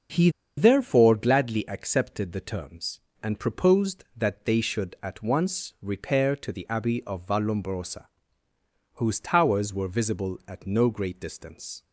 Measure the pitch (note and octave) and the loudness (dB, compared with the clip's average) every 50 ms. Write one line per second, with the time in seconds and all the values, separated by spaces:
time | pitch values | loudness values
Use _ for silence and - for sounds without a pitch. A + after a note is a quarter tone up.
0 | _ _ - - E3+ F3 - _ _ _ _ - D#3 A3+ C4 C#4 B3+ - - B2 | _ _ 2 4 4 4 4 _ _ _ _ 4 6 6 6 6 2 4 6 8
1 | A#2 A2+ A2+ G#2+ - B2 B2+ C#3 C3+ A#2+ A2 A2 - - G2+ - - - - C#3 | 8 8 6 4 4 2 4 4 2 0 -2 -4 -2 -4 -8 -10 -8 -2 0 0
2 | B2 - _ - G2+ F2 E2+ F#2+ - - - F#2+ D2 - - E2 - - - _ | 0 0 _ -8 -6 -6 -6 -8 -8 -6 -8 -8 -8 -10 -14 -12 -12 -12 -12 _
3 | _ _ _ _ - G#2+ G#2+ - - A2+ - - - F#3 F#3 G3 G3+ F#3+ F#3 _ | _ _ _ _ -6 -6 -6 -4 -4 -6 -4 2 4 4 4 4 2 -2 -6 _
4 | - _ _ A#2 A#2 G#2 G2+ _ _ - A2+ A#2 A2+ - - A2 F#2+ F2+ - _ | -18 _ _ -2 -2 -2 -2 _ _ 0 0 2 0 -2 -4 -4 -6 -6 -10 _
5 | - F#2+ - - A2+ A2 C3 D#3 F3+ F#3+ - - - - _ _ - G2 G2+ - | -12 -12 -10 -8 -2 -2 0 0 0 -2 -4 -8 -10 -12 _ _ -6 -6 -6 -6
6 | - - C#3+ C3+ C3+ C#3 C#3+ C#3 - - F#2+ F#2+ F2 - A2+ A2+ G#2+ A#2 A#2 A#2+ | -4 -2 0 0 2 0 -2 -4 -6 -8 -8 -8 -8 -6 -6 -2 -2 -2 -2 -2
7 | - - G2 F2+ F2 F#2 G2+ G#2+ G#2 G#2+ G#2+ G#2 F#2 F#2+ F#2+ F2+ F2+ - - - | -4 -8 -8 -8 -4 -2 -2 0 0 0 -2 -2 -2 -4 -6 -6 -6 -8 -12 -14
8 | - _ _ _ _ _ _ _ _ _ _ _ _ _ _ _ _ _ _ - | -16 _ _ _ _ _ _ _ _ _ _ _ _ _ _ _ _ _ _ -2
9 | A#2+ A2+ G#2+ - - - - F3 E3+ C3+ G2+ G2+ G#2 G#2 F#2+ G2 F#2+ F2+ F2 A#2 | -2 -2 -2 -2 -4 0 2 4 4 4 2 0 0 -2 -4 -4 -4 -2 -2 -2
10 | A2+ G#2+ G#2 F2 G2 F#2+ F#2 - _ - F#2 - - F#2 G2 A2+ A#2+ B2 G#2+ - | -2 -2 -2 -4 -4 -6 -6 -8 _ -16 -16 -12 -6 -2 2 2 2 2 2 -2
11 | G2+ F#2 F2+ _ - D#2+ - - - E2 E2+ - - - - - _ _ | -4 -4 -4 _ -10 -10 -10 -12 -16 -18 -16 -16 -16 -16 -16 -16 _ _